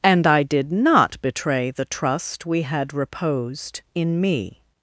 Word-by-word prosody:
And 185 -3 +6
I 150 -2 +6
did 145 +1 -1
not 275 - +5
betray 130 -1 -1
the 135 +1 -5
trust 135 +9 -4
we 165 0 0
had 140 -2 -4
reposed 140 -2 -4
in 165 0 -1
me. 165 - -2
150 Hz, 150 wpm, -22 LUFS, 135-170 Hz, -, And